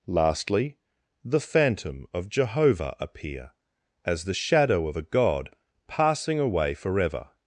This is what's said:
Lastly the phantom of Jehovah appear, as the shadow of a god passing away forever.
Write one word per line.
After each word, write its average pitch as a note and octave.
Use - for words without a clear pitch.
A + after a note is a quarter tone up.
Lastly F#2
the C3
phantom A2
of F2+
Jehovah A2+
appear, C2
as E2+
the F#2+
shadow A2
of D2+
a E2
god D#2+
passing D#3
away E2+
forever. E2+